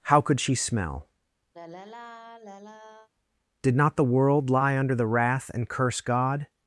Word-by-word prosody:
How 145 +1 +5
could 145 -3 0
she 135 +1 0
smell? 85 - -4 2.6
Did 130 -2 +2
not 145 +1 +2
the 155 - +3
world 135 +2 +2
lie 135 +1 +2
under 135 0 0
the 120 -2 -1
wrath 120 +3 0
and 120 -2 -5
curse 125 -2 -2
God? 130 +4 -2
130 Hz, 135 wpm, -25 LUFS, 120-140 Hz, 2.6 s, How